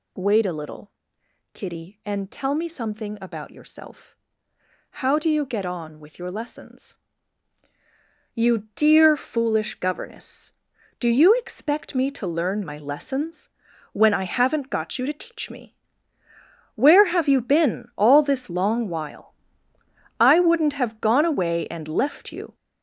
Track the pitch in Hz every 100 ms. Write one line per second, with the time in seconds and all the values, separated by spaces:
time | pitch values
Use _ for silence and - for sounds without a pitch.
0 | _ - 190 214 202 156 147 - 208 _
1 | _ _ _ _ _ - 185 165 165 _
2 | 214 202 196 - 269 294 339 - 220 208
3 | 208 208 180 160 - - - - - -
4 | - _ _ _ _ _ _ _ _ -
5 | 262 302 320 302 277 214 185 180 160 156
6 | 151 - 180 196 240 - 113 - - -
7 | _ _ _ _ _ _ _ _ _ _
8 | _ _ _ - 240 226 220 - 302 311
9 | 320 302 - 233 233 214 214 - 185 180
10 | 92 - - - - _ _ _ _ _
11 | 240 233 349 494 - - - 294 - 254
12 | 269 269 180 165 180 208 170 147 143 143
13 | - 269 320 - - _ _ _ _ 202
14 | 214 190 185 - 254 302 262 170 156 -
15 | 262 294 - - - - - _ _ _
16 | _ _ _ - _ _ _ - 269 370
17 | 381 349 285 269 - 302 294 147 - -
18 | 226 285 277 269 - 175 196 233 214 165
19 | 151 120 - _ _ _ _ _ _ _
20 | _ _ 247 330 359 330 302 - 233 -
21 | 220 247 330 269 170 170 - 170 160 160
22 | 285 - - - - _ _ _